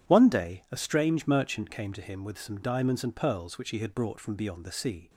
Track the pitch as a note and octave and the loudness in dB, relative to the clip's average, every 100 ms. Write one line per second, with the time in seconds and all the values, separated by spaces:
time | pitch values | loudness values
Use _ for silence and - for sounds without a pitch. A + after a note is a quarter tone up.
0 | _ F#3 B3+ G#2+ E2+ F#2+ _ B2+ - D#3 | _ 8 10 6 -2 -10 _ -10 0 2
1 | D#3 D#3+ - C#3+ - - G2+ - G2+ G2 | 2 0 2 2 2 -6 -8 -8 -8 -8
2 | - F#2+ G2 G2+ - G2+ B2 B2+ B2+ B2+ | -10 -10 -10 -10 -10 -6 -4 0 0 0
3 | B2 - D3+ G2 E2+ - - A2 A2 B2+ | -4 -2 -2 -2 -6 -10 -8 -6 -4 -2
4 | A2+ - - G#2 G#2 F2 F2 - C3+ E2+ | -4 -4 -8 -4 -4 -6 -10 -6 -6 -8
5 | E2+ | -14